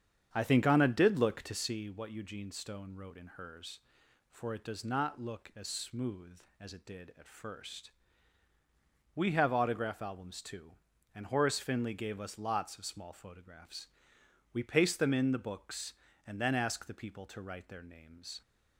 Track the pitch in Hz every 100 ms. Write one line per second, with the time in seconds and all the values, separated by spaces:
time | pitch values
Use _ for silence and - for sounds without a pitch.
0 | _ _ _ 113 120 131 139 147 139 117
1 | 190 180 113 - - 107 - 110 104 98
2 | 110 110 101 104 98 - - 101 98 95
3 | 95 87 87 - 85 82 87 - _ _
4 | _ _ _ - 117 110 - 104 113 131
5 | 147 - 120 110 - 110 98 - - 120
6 | 123 95 87 90 - _ 101 98 - 92
7 | 87 - 78 - 110 92 - - - _
8 | _ _ _ _ _ _ _ _ _ _
9 | _ 151 190 160 143 123 120 110 110 104
10 | 104 95 90 - - 95 80 - _ _
11 | _ 104 98 135 143 - - 127 117 101
12 | 110 101 101 - 110 107 92 - 98 104
13 | 87 - 95 90 90 82 - - - _
14 | _ _ _ _ _ 120 117 151 175 -
15 | 143 131 131 127 110 98 - - - -
16 | - _ - 101 123 131 117 - - 107
17 | 107 98 95 - 95 92 - 92 87 82
18 | 80 85 90 - _ _ _